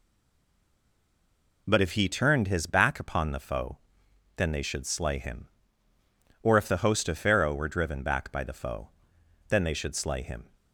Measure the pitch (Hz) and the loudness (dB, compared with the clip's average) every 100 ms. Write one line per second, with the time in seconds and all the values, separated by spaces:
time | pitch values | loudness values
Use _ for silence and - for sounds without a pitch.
0 | _ _ _ _ _ _ _ _ _ _ | _ _ _ _ _ _ _ _ _ _
1 | _ _ _ _ _ _ - 104 95 110 | _ _ _ _ _ _ 2 4 4 2
2 | 95 - 131 147 98 90 76 92 117 - | 0 2 2 2 2 0 2 4 4 2
3 | - 90 78 69 - 65 64 69 _ _ | -4 -2 0 -4 -4 -4 -4 -10 _ _
4 | _ _ _ - 85 76 71 71 65 - | _ _ _ -2 0 0 -4 -6 -6 -2
5 | 78 69 62 60 69 _ _ _ _ _ | -2 -2 -6 -12 -14 _ _ _ _ _
6 | _ _ _ _ 113 110 - 90 107 110 | _ _ _ _ 4 4 4 2 2 2
7 | - 78 101 107 76 71 76 85 78 71 | -2 0 2 4 2 0 -4 -2 -2 -2
8 | 69 67 - 69 65 67 64 55 - _ | -2 -4 -4 -8 -8 -8 -8 -8 -12 _
9 | _ _ _ _ _ 107 82 71 - - | _ _ _ _ _ 0 0 -2 -6 -6
10 | 80 67 - 60 - _ _ | -4 -6 -6 -12 -14 _ _